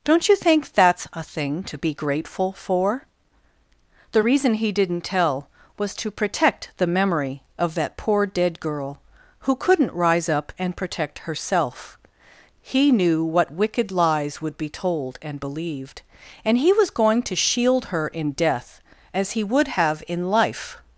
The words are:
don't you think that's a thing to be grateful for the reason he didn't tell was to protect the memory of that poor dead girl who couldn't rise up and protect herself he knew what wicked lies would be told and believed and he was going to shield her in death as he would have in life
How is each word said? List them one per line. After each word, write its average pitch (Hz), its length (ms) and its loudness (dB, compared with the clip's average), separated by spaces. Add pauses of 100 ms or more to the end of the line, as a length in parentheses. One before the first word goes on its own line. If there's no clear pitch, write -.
don't 330 240 2
you 403 80 8
think 320 380 2
that's - 400 4
a 165 80 -8
thing 151 440 -4
to - 120 -10
be 156 160 -2
grateful 156 600 -4
for 196 520 -2 (1080)
the 220 100 4
reason 254 340 2
he 220 160 -2
didn't 180 320 0
tell 156 460 -2 (280)
was 202 180 -4
to - 140 -6
protect - 680 -2
the 180 100 2
memory 170 560 0 (140)
of 165 180 -2
that 156 220 -4
poor 208 280 0
dead 175 360 -2
girl 143 400 -6 (400)
who 262 160 0
couldn't 339 340 2
rise 170 380 0
up 151 280 -2
and 180 200 -4
protect - 420 -6
herself - 800 -4 (640)
he 277 320 4
knew 170 320 2
what 165 260 2
wicked 196 400 -2
lies 156 500 0
would 156 160 -6
be 151 120 -6
told 151 520 -4
and 143 180 -8
believed 143 600 -8 (420)
and 226 140 2
he 311 160 4
was 403 180 4
going 220 320 2
to 196 120 -6
shield 254 500 0
her 160 240 -2
in 151 240 -4
death 143 480 -2 (320)
as 190 180 -2
he 220 120 -2
would 262 260 2
have 156 380 0
in 175 220 -4
life 208 500 -2 (180)